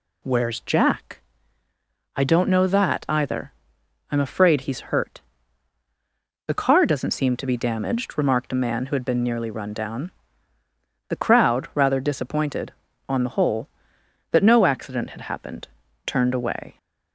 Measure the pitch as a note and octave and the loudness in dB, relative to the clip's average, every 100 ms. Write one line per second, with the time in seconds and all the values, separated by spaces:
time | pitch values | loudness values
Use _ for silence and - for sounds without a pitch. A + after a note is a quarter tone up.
0 | _ _ C3+ B2 A#2+ - - D#3+ C4+ - | _ _ -2 0 0 -4 0 2 2 0
1 | _ - _ _ _ _ _ _ _ _ | _ -20 _ _ _ _ _ _ _ _
2 | _ - C3+ E3 F3+ F#3 F#3 G3 F3+ - | _ -4 2 2 4 2 2 2 2 -2
3 | - D3+ C#3+ E2 - _ _ _ _ _ | -2 -2 -2 -4 -8 _ _ _ _ _
4 | _ C#3+ C3+ - F#3 D3 - B2 - C#3 | _ -2 -2 4 4 4 -2 -8 -4 -4
5 | - - _ _ _ _ _ _ _ _ | -4 -12 _ _ _ _ _ _ _ _
6 | _ _ _ _ - D3+ - D#4+ C4 D3 | _ _ _ _ -6 -2 4 4 4 0
7 | C#3+ - C3 B2 C3 B2 A#2+ A2+ F#2 A#2 | -2 -2 -2 -2 -2 -2 -2 -2 -2 -4
8 | - - C#3+ B2 _ B2+ A#2+ A#2+ C3 C#3 | -4 -2 0 0 _ -2 -2 -4 -2 -4
9 | B2+ B2 B2 A#2 A2+ G#2+ G#2 G#2 G#2+ A2+ | -2 -2 -2 -2 -4 -6 -6 -6 -6 -6
10 | F3 _ _ _ _ _ _ _ _ _ | -8 _ _ _ _ _ _ _ _ _
11 | _ E3+ - A#3 D3 A#2+ - - C#3 C3+ | _ -6 4 4 4 0 -2 0 2 2
12 | C#3 C3+ - D3+ D3+ G2+ G2 _ _ _ | -2 -4 -4 -2 -2 -4 -8 _ _ _
13 | - C3+ B2 - D3+ A2 C#3 _ _ _ | -4 -2 -2 0 0 0 -6 _ _ _
14 | _ _ _ E3 G3+ A#3 E3+ C3 - B2+ | _ _ _ 4 6 6 4 0 -4 -6
15 | - - - - - - - _ _ _ | -6 -10 -10 -10 -8 -12 -16 _ _ _
16 | - C3+ B2 B2 A#2+ - - _ _ _ | -4 0 0 0 -4 -6 -10 _ _ _
17 | _ | _